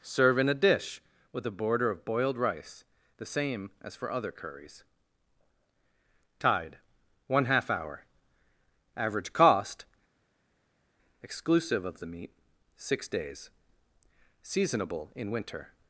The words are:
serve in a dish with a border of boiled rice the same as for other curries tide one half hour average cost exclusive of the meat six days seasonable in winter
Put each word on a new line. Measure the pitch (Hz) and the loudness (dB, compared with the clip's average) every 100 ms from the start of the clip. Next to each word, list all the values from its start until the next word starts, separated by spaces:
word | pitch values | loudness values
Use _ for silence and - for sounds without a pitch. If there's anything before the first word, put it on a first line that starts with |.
serve | - - 131 127 | -4 4 4 6
in | 135 | 2
a | |
dish | 139 196 135 - - _ _ _ | 4 4 4 0 -12 _ _ _
with | 120 | -8
a | 113 | -8
border | 95 110 120 120 | -4 0 2 0
of | 87 | -2
boiled | - 113 131 123 | -2 0 0 0
rice | 120 80 - - _ _ _ _ | -2 -2 -12 -20 _ _ _ _
the | |
same | 110 147 143 113 98 _ | -6 -4 -2 -4 -8 _
as | - | -14
for | - 127 | -8 -6
other | 123 104 | -4 -6
curries | - 82 71 73 - _ _ _ _ _ _ _ _ _ _ _ _ _ _ _ _ | -8 -12 -12 -18 -20 _ _ _ _ _ _ _ _ _ _ _ _ _ _ _ _
tide | 131 98 80 - _ _ _ _ _ | 2 2 -2 -14 _ _ _ _ _
one | 135 | 2
half | 127 135 - | 4 2 2
hour | 95 78 73 - _ _ _ _ _ _ _ _ - | -4 -4 -10 -16 _ _ _ _ _ _ _ _ -4
average | 110 104 92 | -2 -2 -4
cost | - 160 98 101 - - _ _ _ _ _ _ _ _ _ _ _ _ _ | 8 8 8 0 -14 -18 _ _ _ _ _ _ _ _ _ _ _ _ _
exclusive | - - - 165 165 110 | -12 -6 4 4 4 0
of | 90 85 | -2 -6
the | 85 | -10
meat | 85 90 _ _ _ _ _ | -10 -12 _ _ _ _ _
six | - 135 - | -2 -2 -2
days | 98 71 71 - _ _ _ _ _ _ _ _ _ | -4 -4 -10 -18 _ _ _ _ _ _ _ _ _
seasonable | - 190 196 113 90 82 78 - | -4 0 0 0 -2 -4 -8 -8
in | 104 | -4
winter | 113 101 80 71 _ | -4 -6 -12 -14 _